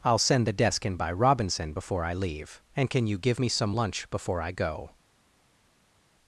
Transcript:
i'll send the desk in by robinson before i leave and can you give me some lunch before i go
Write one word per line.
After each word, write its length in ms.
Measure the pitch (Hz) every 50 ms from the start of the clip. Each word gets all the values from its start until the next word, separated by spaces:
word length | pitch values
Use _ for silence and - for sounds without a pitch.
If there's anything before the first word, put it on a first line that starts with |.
| -
i'll 160 | 127 117 110
send 280 | - - 143 127 113
the 60 | 110 101
desk 300 | 98 120 101 - - -
in 120 | 107 92
by 160 | 85 85 82
robinson 600 | 87 90 120 131 143 117 107 90 - - 80 78
before 340 | 78 - - - 101 90 82
i 80 | 82 87
leave 480 | 92 98 87 76 73 76 - - - _ _ -
and 140 | 139 135 -
can 180 | - 131 117
you 100 | 107 104
give 240 | 92 - 127 120 -
me 100 | 131 113
some 260 | - - 113 104 101
lunch 360 | 117 117 98 - - - _
before 320 | - 101 - - 92 85
i 100 | 80 87
go 400 | 92 - 98 80 76 - - - _ _ _ _ _ _ _ _ _ _ _ _ _ _ _ _ _ _ _ _ _ _ _ _ _ _ _